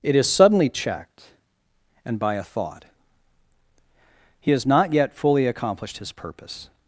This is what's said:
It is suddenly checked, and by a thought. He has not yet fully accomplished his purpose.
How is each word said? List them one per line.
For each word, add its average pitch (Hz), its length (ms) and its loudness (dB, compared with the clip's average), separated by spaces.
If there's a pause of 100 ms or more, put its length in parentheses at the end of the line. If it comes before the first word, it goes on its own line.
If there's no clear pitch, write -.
It 143 120 0
is 135 120 4
suddenly 190 420 4
checked, - 560 -10 (760)
and 117 140 -6
by 107 180 -2
a 98 80 -8
thought. 87 420 -10 (1500)
He - 120 -2
has 135 160 0
not 151 280 2
yet 147 220 0
fully 143 320 0
accomplished 110 500 -6
his - 160 -14
purpose. - 560 -18 (180)